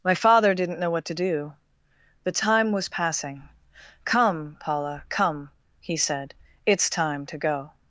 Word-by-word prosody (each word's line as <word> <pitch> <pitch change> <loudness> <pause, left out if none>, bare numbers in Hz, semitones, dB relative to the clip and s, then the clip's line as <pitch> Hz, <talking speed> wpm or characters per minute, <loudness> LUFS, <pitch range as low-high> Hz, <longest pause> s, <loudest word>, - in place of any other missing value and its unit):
My 185 0 +4
father 225 0 +6
didn't 180 -2 -3
know 175 -1 -1
what 165 -2 -2
to 170 - -5
do. 160 -4 -3 0.7
The 185 - -2
time 220 +2 +3
was 195 -3 -1
passing. 145 -4 -3 0.6
"Come, 175 -11 +2
Paula, 145 -1 -4
come," 150 -8 -1 0.3
he 170 -2 -5
said; 140 -2 -1 0.3
"it's 200 -4 +4
time 150 -4 -2
to 155 - -10
go." 150 -1 -3
165 Hz, 150 wpm, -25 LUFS, 145-185 Hz, 0.7 s, father